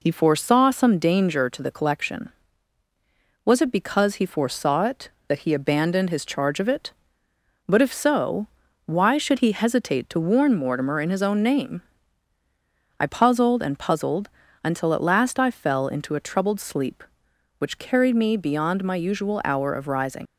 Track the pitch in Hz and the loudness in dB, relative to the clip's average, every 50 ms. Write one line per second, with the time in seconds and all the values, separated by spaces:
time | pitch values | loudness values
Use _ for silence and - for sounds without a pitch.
0 | _ 170 160 - 165 160 156 - - - 240 247 262 269 262 - - 240 214 165 | _ -2 0 4 4 4 4 2 2 4 4 6 6 4 4 4 4 4 4 4
1 | - 165 175 196 190 175 156 143 127 123 - - 143 - _ - 151 147 147 - | 2 2 2 2 2 0 0 0 -2 -2 -4 -6 -8 -8 _ -2 -2 -2 -2 -2
2 | - - - - - - _ _ _ _ _ _ _ _ _ _ _ _ _ _ | -4 -10 -8 -10 -12 -16 _ _ _ _ _ _ _ _ _ _ _ _ _ _
3 | _ _ _ _ _ _ _ _ _ 214 247 247 320 254 - 190 - - - 202 | _ _ _ _ _ _ _ _ _ 2 4 4 4 0 0 -4 -4 0 0 2
4 | 202 202 202 - 196 - - 156 139 127 - - - 147 139 156 196 240 269 _ | 2 2 0 -2 -4 -4 -2 -4 -2 -2 -4 -2 0 0 2 2 0 -2 -4 _
5 | - - _ _ _ _ 143 - - 165 151 143 139 - 147 147 156 175 175 190 | -14 -20 _ _ _ _ -4 -2 0 -2 -2 0 0 0 2 2 2 0 0 0
6 | 190 180 170 143 - - - - 139 143 143 - 196 233 277 - - - _ _ | 0 -2 -4 -6 -6 -8 -4 -2 -2 -2 -2 -2 -2 -2 -2 -4 -6 -16 _ _
7 | _ _ _ _ _ _ _ _ _ _ _ _ _ - 180 226 277 254 - - | _ _ _ _ _ _ _ _ _ _ _ _ _ 2 4 4 4 2 0 -2
8 | - 294 294 202 127 - - 190 214 - _ _ _ _ _ _ _ - 160 175 | 0 0 2 2 0 -2 -4 -6 -6 -8 _ _ _ _ _ _ _ -4 0 2
9 | 190 220 269 302 - - 277 247 254 226 196 - 214 240 240 247 - - 147 127 | 4 4 2 2 2 0 0 2 2 0 2 0 0 0 0 0 0 0 -4 -4
10 | 117 _ - 170 160 170 214 262 285 294 240 170 135 127 123 127 131 135 147 151 | -4 _ -4 -2 0 2 2 2 4 2 2 2 0 -2 -2 -2 -2 -2 -2 -2
11 | 151 170 190 190 202 196 208 208 214 240 277 277 156 - 156 175 _ _ _ _ | -2 -2 -2 -2 0 0 0 0 0 0 0 0 -2 -4 -10 -14 _ _ _ _
12 | _ _ _ _ _ _ _ _ _ _ _ _ _ _ _ _ _ _ _ _ | _ _ _ _ _ _ _ _ _ _ _ _ _ _ _ _ _ _ _ _
13 | - 147 - - 233 247 247 233 240 240 240 240 - 143 143 - - - 165 151 | -6 -6 2 4 4 4 4 4 2 2 2 0 -2 -4 -4 -4 -2 -2 -2 0
14 | - 139 143 185 202 - _ _ _ _ _ _ - 160 170 - - 160 156 - | 0 -2 -2 -4 -4 -8 _ _ _ _ _ _ -4 -4 -4 -2 -2 -2 0 0
15 | - 170 185 214 247 254 - - 262 254 - - _ 147 135 135 135 135 - 147 | 0 2 2 2 2 0 0 -2 -2 -2 -2 -2 _ -2 -2 0 -2 -4 -6 -8
16 | 147 - 151 147 - - - 190 185 202 214 196 - - - 147 135 123 - _ | -6 -6 -8 -8 -8 -4 -2 -2 0 0 -4 -4 -8 -6 -4 -4 -4 -4 -6 _
17 | - _ _ _ _ _ _ _ _ _ _ _ 143 - - _ - - - 254 | -20 _ _ _ _ _ _ _ _ _ _ _ -8 -8 -8 _ -6 -2 2 2
18 | 254 254 240 226 226 214 226 208 170 147 143 151 156 165 185 196 190 190 185 180 | 2 4 2 2 2 0 0 -2 -2 -2 -2 0 0 0 -2 -2 -2 -2 -4 -2
19 | 165 185 208 - 202 202 208 - - - 139 135 139 139 - - 143 143 135 131 | -2 -4 -4 -4 -4 -4 -4 -2 -2 -2 -2 -2 -2 -4 -4 -6 -6 -4 -4 -2
20 | 135 135 - - - _ _ | -4 -4 -6 -12 -16 _ _